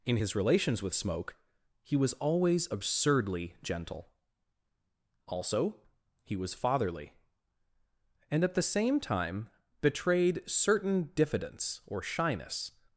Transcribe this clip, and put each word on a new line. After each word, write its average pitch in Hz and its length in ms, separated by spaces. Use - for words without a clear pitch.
In 120 120
his 107 180
relations 113 480
with 95 140
Smoke 85 420
he - 140
was 135 180
always 175 580
absurdly 101 880
gentle; 85 440
also 107 560
he 104 120
was 92 180
fatherly; 95 600
and 160 140
at 180 100
the 180 80
same 247 380
time 95 500
betrayed 175 680
certain 196 680
diffidence - 720
or 98 160
shyness. - 680